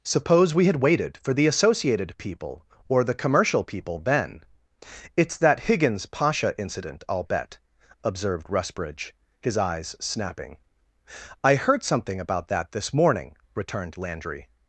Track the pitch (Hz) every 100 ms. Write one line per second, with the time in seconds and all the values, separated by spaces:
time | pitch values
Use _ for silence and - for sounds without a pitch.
0 | - 143 - 170 185 156 185 151 135 160
1 | 76 - - 131 151 143 214 226 147 107
2 | 90 - 101 85 76 65 _ _ - 127
3 | 123 120 143 143 220 120 95 98 85 85
4 | 85 143 76 - - _ _ _ - -
5 | - - 165 - 160 135 - 220 143 101
6 | - - 151 151 104 - 95 - 82 76
7 | - 92 85 92 62 - _ _ _ _
8 | 113 92 101 87 - 95 - - 78 76
9 | - _ _ _ 131 107 92 82 87 -
10 | - 117 95 - 67 71 _ _ _ _
11 | _ - - - 135 139 - 269 - 135
12 | 101 95 90 92 - 95 82 107 - 139
13 | 165 104 65 _ _ - 98 107 87 85
14 | 90 80 85 71 - _